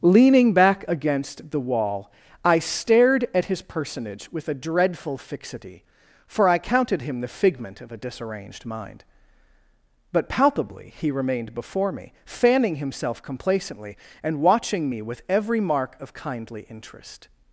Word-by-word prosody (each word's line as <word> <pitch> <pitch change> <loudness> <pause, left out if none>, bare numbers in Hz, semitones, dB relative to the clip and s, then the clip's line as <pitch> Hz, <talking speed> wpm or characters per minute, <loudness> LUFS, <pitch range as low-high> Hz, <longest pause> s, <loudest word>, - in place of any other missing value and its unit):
Leaning 240 +6 +8
back 190 +1 +6
against 150 -2 -3
the 150 - -1
wall, 105 -6 -3 0.3
I 170 -1 +6
stared 245 +8 +4
at 180 - +3
his 190 -3 -3
personage 115 -9 -8
with 160 -2 -7
a 150 - -2
dreadful 165 0 -1
fixity, - - -13 0.4
for 200 -4 +3
I 175 - +5
counted 215 - 0
him 130 -3 -6
the 125 - -5
figment 125 - -1
of 120 - -16
a 115 - -11
disarranged 110 -3 -11
mind. 110 -3 -11 1.1
But - - 0
palpably 280 +2 0
he 155 - -2
remained 130 -4 -3
before 190 +12 -3
me, - - -13
fanning 240 - +3
himself 135 -4 -6
complacently, 135 - -4 0.3
and 155 -2 -3
watching 185 - +3
me 120 -5 -5
with 115 +3 -9
every 215 +4 +1
mark 145 - -2
of 135 - -14
kindly 115 -3 -10
interest. 110 -1 -17
150 Hz, 145 wpm, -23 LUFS, 120-195 Hz, 1.1 s, Leaning